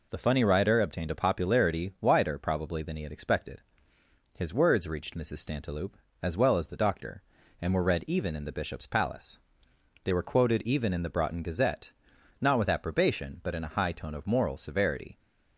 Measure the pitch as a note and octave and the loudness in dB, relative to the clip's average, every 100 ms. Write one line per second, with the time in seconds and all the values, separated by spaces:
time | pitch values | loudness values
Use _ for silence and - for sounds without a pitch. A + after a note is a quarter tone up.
0 | _ F#2 A#2+ C3 G#2+ F#2+ G2+ A#2 F#2+ - | _ -2 2 4 6 6 6 4 2 -2
1 | D#2+ D#2 F#2+ - F2+ B2 F2+ D#2+ F#2 _ | -4 0 0 2 2 4 4 2 -4 _
2 | A2+ D#3 E2+ C#2+ - D#2 D#2 D#2+ D#2 D#2 | 2 4 2 -2 -2 -2 -2 -4 -4 -6
3 | D2+ E2 - G#2 - C#2 _ _ _ _ | -8 -10 0 0 0 -16 _ _ _ _
4 | _ _ _ - E2+ G2 E3+ A#2 D#2+ D2+ | _ _ _ -8 -4 2 2 2 0 -6
5 | - E2+ D2+ D2+ - D2+ D2+ D2 F#2+ _ | -6 -8 -8 -8 -6 -6 -6 -6 -6 _
6 | _ _ F2+ E2+ C3 F#2+ D#2+ - G#2+ - | _ _ -4 2 2 2 -2 0 0 0
7 | A1 - _ _ _ _ F2 F#2 F2+ F2 | -10 -12 _ _ _ _ 0 2 4 2
8 | - F3+ G#2 D#2 D2 D2+ D2 C#2 - A2+ | 0 -2 -2 -4 -6 -6 -6 -8 -2 0
9 | D#2 - - - _ _ _ _ _ _ | 0 -6 -14 -14 _ _ _ _ _ _
10 | - F2+ - B2+ B2 A2+ - C#3 A2+ F2 | -2 0 2 2 4 2 0 0 0 0
11 | E2+ E2+ D#2 E2+ D#2+ E2 F2 D2 - _ | 0 0 0 -2 -4 0 0 0 -12 _
12 | _ _ _ _ C#3 C3 G2 E2 D#2+ D#2+ | _ _ _ _ 2 2 2 0 0 2
13 | F3+ - C#2+ C#2 F2+ E2 D#2 - F2+ E2+ | 2 0 -8 -6 -4 -4 -4 -2 -2 -4
14 | D#2+ D2+ F#2+ B2 F#2 C2+ - D2+ G2 C2 | -6 -6 -2 0 0 -4 -4 0 0 0
15 | - - _ _ _ | -8 -18 _ _ _